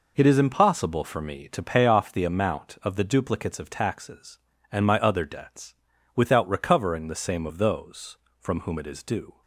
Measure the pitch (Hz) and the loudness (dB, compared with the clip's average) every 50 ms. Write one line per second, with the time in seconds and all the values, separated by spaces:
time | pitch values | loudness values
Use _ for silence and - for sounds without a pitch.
0 | _ _ _ - 139 143 139 135 139 135 - - 226 208 170 - - 85 80 80 | _ _ _ 4 6 6 6 6 4 2 4 4 4 4 4 0 -4 -4 -4 -4
1 | 73 - - 80 78 76 71 69 69 - - - 85 - - 123 123 120 110 104 | -6 -6 -8 -8 -8 -8 -10 -12 -14 -12 -12 -10 -10 0 2 4 6 6 4 4
2 | - - - 98 87 85 87 95 98 90 78 71 - - - - - 104 98 104 | 2 0 -4 -2 -2 0 0 0 0 -2 -2 -4 -10 -16 -20 -8 -8 -6 -2 -2
3 | 101 95 135 135 131 - 113 - - 95 - - 82 - - - 110 95 - - | -2 2 0 0 2 0 -4 -4 -4 -8 -8 -8 -14 -14 -6 -4 -4 -4 -4 -6
4 | - - - _ _ - - _ _ _ _ _ _ _ - 104 104 101 104 110 | -16 -18 -20 _ _ -20 -20 _ _ _ _ _ _ _ -2 0 2 4 4 4
5 | - 110 95 90 80 73 - - - - _ - - - _ _ _ _ _ _ | 2 2 2 0 -4 -6 -8 -16 -16 -18 _ -20 -20 -20 _ _ _ _ _ _
6 | _ _ _ - 120 - 131 120 101 90 98 - - - 180 156 107 90 85 80 | _ _ _ 0 2 4 4 4 4 2 -4 -4 2 2 2 2 2 -2 -4 -4
7 | 80 80 78 - - - 90 85 80 78 82 85 107 110 87 69 - - - - | -6 -8 -8 -6 -4 -4 -4 -4 -4 -6 -2 0 0 0 0 -2 -8 -16 -18 -18
8 | - - - _ _ _ _ _ _ - 90 87 - - 82 80 73 76 69 - | -18 -18 -20 _ _ _ _ _ _ -4 -4 -4 -2 -4 -6 -6 -6 -10 -12 -14
9 | - - 123 95 - - _ _ _ | -8 -6 -6 -6 -6 -10 _ _ _